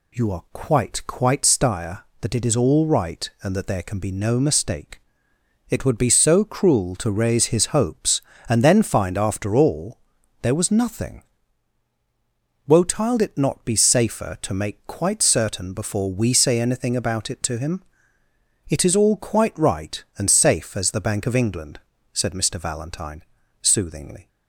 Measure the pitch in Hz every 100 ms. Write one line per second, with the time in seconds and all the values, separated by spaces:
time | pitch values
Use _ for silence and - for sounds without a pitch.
0 | _ - 110 87 _ - - 147 95 -
1 | - - 123 143 - - 135 90 85 98
2 | _ _ 107 123 117 113 127 147 160 139
3 | 85 - - _ 101 95 - 92 - 101
4 | 95 92 107 123 147 - - 80 - -
5 | _ _ _ _ _ _ _ 123 135 113
6 | 123 - 151 180 214 - 190 123 90 92
7 | 117 101 117 117 - 117 - 151 90 -
8 | - - _ - - 117 139 208 - 120
9 | 92 92 107 - 104 113 151 76 90 -
10 | _ _ _ _ 117 147 180 214 240 -
11 | - 50 _ _ _ _ _ _ _ _
12 | _ _ _ _ _ _ - 160 180 -
13 | 220 247 202 - 135 - - 107 - 127
14 | 117 - 80 82 - 95 104 - - -
15 | 175 214 - 123 107 - 92 95 - 101
16 | 98 92 117 127 - 117 120 127 127 123
17 | 117 113 - 127 - 120 143 185 _ _
18 | _ _ _ _ _ _ - 151 180 190
19 | 208 208 - 214 220 - 151 80 - -
20 | - - 101 - 156 90 - 104 90 110
21 | 110 104 120 120 117 90 76 - _ _
22 | _ - 101 90 - 95 82 76 80 -
23 | 76 76 _ _ _ _ - - 85 73
24 | 71 - _ _